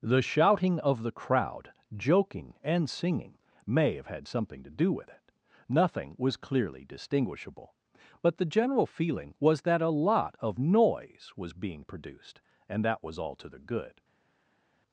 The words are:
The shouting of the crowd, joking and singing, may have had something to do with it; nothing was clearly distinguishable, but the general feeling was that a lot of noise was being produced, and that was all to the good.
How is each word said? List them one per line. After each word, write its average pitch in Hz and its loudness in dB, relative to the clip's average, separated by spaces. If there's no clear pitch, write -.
The 123 4
shouting 180 2
of 131 0
the 113 -2
crowd, 107 -2
joking 123 0
and 160 0
singing, 147 -4
may 120 2
have 69 -12
had 73 -10
something 104 -6
to - -16
do 147 0
with - -8
it; - -20
nothing 120 0
was 131 0
clearly 80 -2
distinguishable, - -6
but 170 2
the 185 0
general 226 2
feeling 151 -4
was 156 4
that 170 2
a 160 2
lot 156 0
of 110 -2
noise 160 2
was 87 -8
being 87 -8
produced, 76 -14
and 107 -2
that 110 0
was 82 -10
all 78 -6
to - -18
the - -18
good. 73 -8